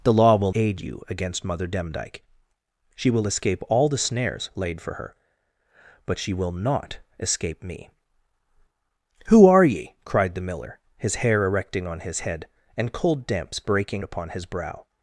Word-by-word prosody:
The 120 - +5
law 110 0 +8
will 100 -2 +1
aid 105 -6 0
you 85 - -11
against 90 -1 -5
Mother 90 -1 -5
Demdike. 85 -3 -7 0.7
She 130 - +1
will 110 -3 0
escape 95 -2 -1
all 150 - +4
the 140 - -2
snares 120 +1 -2
laid 85 -4 -6
for - - -8
her. - - -12 0.9
But - - -4
she 100 - -3
will 90 -1 -4
not 90 - -3 0.2
escape - - -2
me." - - -13 1.4
"Who 215 -3 +11
are 185 0 +9
ye?" 130 - -1
cried 90 -3 +1
the 95 - -6
miller, 90 -1 -9 0.2
his - - -2
hair 105 -4 +2
erecting 95 -1 -2
on 85 -2 -8
his - - -6
head, - - -7 0.3
and 115 +1 -3
cold 155 -8 -1
damps - - -4
breaking 100 0 -2
upon 85 -3 -9
his 90 -1 -9
brow. - - -9
100 Hz, 170 wpm, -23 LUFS, 90-115 Hz, 1.4 s, Who